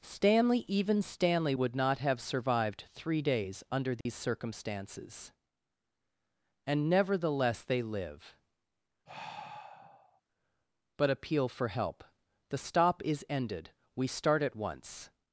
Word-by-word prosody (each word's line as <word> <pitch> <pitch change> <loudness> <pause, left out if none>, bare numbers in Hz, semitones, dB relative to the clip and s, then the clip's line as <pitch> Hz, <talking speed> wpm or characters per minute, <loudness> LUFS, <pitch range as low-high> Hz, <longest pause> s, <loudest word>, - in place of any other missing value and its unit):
"Stanley 230 +4 +4
even 205 +1 +2
Stanley 170 -6 +2
would 130 -2 0
not 135 +1 +2
have 135 -4 0
survived 115 -4 -1
three 160 -1 -2
days 105 -9 -1
under 130 -1 -1
these 120 -1 -6
circumstances." 110 -4 -7 1.3
"And 150 +2 +1
nevertheless 170 - +2
they 125 -2 0
live." 95 -9 -8 2.6
"But 145 -1 +4
appeal 135 0 0
for - - -3
help. - - -4 0.5
The 140 - -3
stop 175 +5 +3
is 150 -2 -2
ended. 125 - -4 0.3
We 130 +1 0
start 150 +3 +2
at 140 -5 -1
once." 100 -11 -8
135 Hz, 110 wpm, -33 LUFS, 115-160 Hz, 2.6 s, Stanley